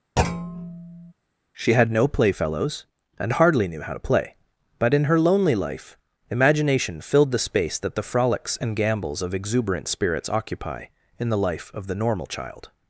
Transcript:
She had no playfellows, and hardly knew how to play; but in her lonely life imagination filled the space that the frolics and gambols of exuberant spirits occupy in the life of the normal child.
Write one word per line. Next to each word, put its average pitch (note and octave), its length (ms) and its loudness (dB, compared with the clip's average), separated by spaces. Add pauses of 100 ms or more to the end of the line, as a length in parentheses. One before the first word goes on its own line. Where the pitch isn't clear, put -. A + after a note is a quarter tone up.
(1600)
She - 140 2
had A#2 180 4
no A2+ 160 4
playfellows, F#2+ 800 0 (340)
and A2 140 -4
hardly D#3 340 2
knew E2 140 -8
how C#2+ 140 -8
to - 80 -8
play; F2+ 340 0 (460)
but A#2+ 120 2
in D3 120 4
her D#3+ 160 2
lonely F3 340 4
life D2 420 -4 (340)
imagination C3+ 720 2
filled C#3+ 320 4
the A#2 120 0
space E2+ 320 0
that - 200 -4
the G#2 100 -4
frolics B2 540 0
and A2+ 120 -4
gambols G#2 480 -2
of F2+ 140 -4
exuberant G2+ 540 -2
spirits E2+ 400 -2
occupy E2 560 -6 (340)
in A#2+ 100 -2
the A2 80 0
life F#2 360 -2
of G2 140 -10
the F#2+ 80 -4
normal G#2 320 -2
child. - 440 -12 (180)